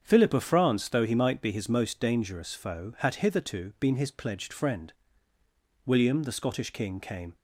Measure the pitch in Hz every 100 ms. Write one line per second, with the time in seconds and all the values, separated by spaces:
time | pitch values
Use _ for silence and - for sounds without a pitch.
0 | - 226 214 131 - 170 175 104 - 123
1 | 113 117 127 127 113 104 104 120 110 -
2 | 117 120 101 90 82 - 104 85 98 -
3 | 139 - 208 185 - 95 92 - 135 131
4 | 139 - 123 98 - - 147 101 80 _
5 | _ _ _ _ _ _ _ _ - 127
6 | 120 147 139 - 131 - 110 - 104 92
7 | - 95 87 -